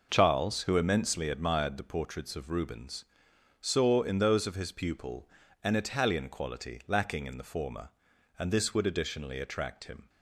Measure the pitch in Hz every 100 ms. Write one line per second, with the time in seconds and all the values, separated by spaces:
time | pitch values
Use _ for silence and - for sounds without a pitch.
0 | _ - 90 67 90 - - 90 85 104
1 | - - 78 69 82 80 73 69 76 85
2 | 76 - 71 78 69 85 80 58 65 -
3 | - _ _ _ _ _ - 135 123 123
4 | - 98 107 110 101 92 87 - 90 76
5 | 65 60 - - _ _ 101 107 104 131
6 | 123 80 67 - 67 62 - 60 - 101
7 | 98 80 69 64 - 82 71 55 - _
8 | _ _ _ - 90 107 - 110 98 82
9 | 80 78 71 65 67 - 67 - - 69
10 | - _